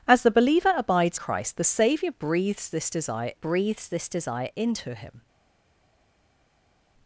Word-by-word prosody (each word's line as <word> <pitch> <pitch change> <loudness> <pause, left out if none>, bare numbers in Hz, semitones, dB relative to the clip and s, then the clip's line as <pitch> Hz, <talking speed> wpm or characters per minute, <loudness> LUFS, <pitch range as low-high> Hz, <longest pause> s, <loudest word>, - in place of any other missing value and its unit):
As 250 +1 +7
the 235 - +6
believer 310 - +5
abides 180 - +1
Christ, - - -4
the 170 - -2
Saviour 270 - +3
breathes 180 - -3
this 160 -1 -3
desire 120 -8 -4
breathes 190 +6 -3
this 170 -2 -5
desire 130 -8 -5
into 215 - -3
him. 115 +2 -18
180 Hz, 130 wpm, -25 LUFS, 160-235 Hz, -, As